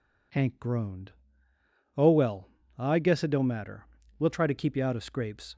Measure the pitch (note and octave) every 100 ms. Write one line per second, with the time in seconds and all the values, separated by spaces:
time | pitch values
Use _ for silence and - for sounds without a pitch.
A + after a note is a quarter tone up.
0 | _ _ _ C#3 C3 _ A#2+ A#2+ G#2 F#2
1 | G2 _ _ _ _ _ _ _ _ -
2 | D3+ D#3 B2 G2 G2 _ _ - B2+ E3
3 | D#3+ E3 D#3+ C#3 B2+ A2+ G2+ G2+ - _
4 | _ _ D#3+ - D#3+ C3+ D3+ C3+ C3 A#2+
5 | - - A2 G#2 -